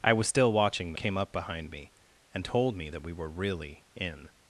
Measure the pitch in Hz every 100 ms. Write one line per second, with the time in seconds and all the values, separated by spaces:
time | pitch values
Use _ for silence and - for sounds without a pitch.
0 | - 113 110 139 127 107 104 - 85 80
1 | 110 95 98 92 - 82 78 78 69 _
2 | _ _ _ 98 87 123 127 95 76 78
3 | 80 85 80 82 98 87 76 71 _ -
4 | 87 71 - _